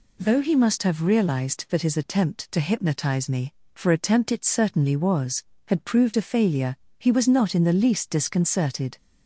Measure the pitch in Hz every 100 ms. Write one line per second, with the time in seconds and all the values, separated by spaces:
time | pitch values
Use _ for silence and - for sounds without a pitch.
0 | _ _ 196 262 285 294 233 - 190 156
1 | 165 226 185 131 131 - - 170 160 156
2 | - 196 160 - - 170 151 226 170 143
3 | 143 135 131 131 131 _ - - 185 160
4 | - 233 226 233 - - 214 156 139 143
5 | 185 170 127 - - - - 185 - 233
6 | 247 226 - 240 202 143 127 131 - -
7 | 247 247 240 254 208 180 170 180 247 220
8 | - 156 - 180 170 196 147 - 131 -
9 | _ _